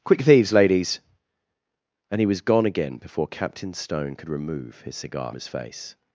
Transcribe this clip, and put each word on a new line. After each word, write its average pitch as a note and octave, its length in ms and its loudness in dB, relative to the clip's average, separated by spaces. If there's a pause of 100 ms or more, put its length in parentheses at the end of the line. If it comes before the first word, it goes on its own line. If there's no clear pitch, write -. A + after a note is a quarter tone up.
Quick - 180 4
thieves B2+ 300 6
ladies!" F#2+ 480 4 (1120)
and G#2 80 -2
he A2 60 4
was G2 160 0
gone A2+ 240 2
again D2+ 320 -2
before - 300 -6
Captain - 460 -8
Stone C#2+ 420 -6
could D#2+ 140 -14
remove D2 520 -8
his - 160 -14
cigar B1 360 -10
his - 140 -14
face. - 480 -12 (200)